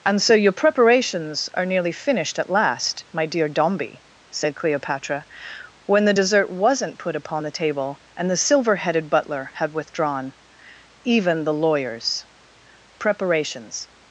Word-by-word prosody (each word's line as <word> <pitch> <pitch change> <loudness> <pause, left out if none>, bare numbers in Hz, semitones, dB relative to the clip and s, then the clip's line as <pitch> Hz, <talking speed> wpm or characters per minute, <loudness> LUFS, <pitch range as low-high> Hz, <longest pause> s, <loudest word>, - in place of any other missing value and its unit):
"And 200 +1 +3
so 200 +4 +6
your 205 -2 +6
preparations 235 - +3
are 185 - -1
nearly 185 -2 0
finished 280 - -2
at - - -3
last, - - +1
my 160 -1 -1
dear 160 -1 -1
Dombey?" 160 +5 -2 0.3
said 150 -2 -2
Cleopatra, 145 -2 -3 0.6
when 205 +2 +4
the 205 - +5
dessert 200 0 +3
wasn't 215 +6 0
put 170 -3 -5
upon 155 +1 -6
the 150 - -6
table, 145 -3 -4 0.2
and 175 +1 -3
the 180 - 0
silver 255 -2 +4
headed 165 -4 -2
butler 145 -4 -1
had 155 -2 -3
withdrawn. 145 -3 -4 0.7
"Even 180 -10 +2
the 155 - 0
lawyers" 145 -7 -1 0.7
preparations!" 165 - -2
165 Hz, 140 wpm, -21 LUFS, 150-200 Hz, 0.7 s, so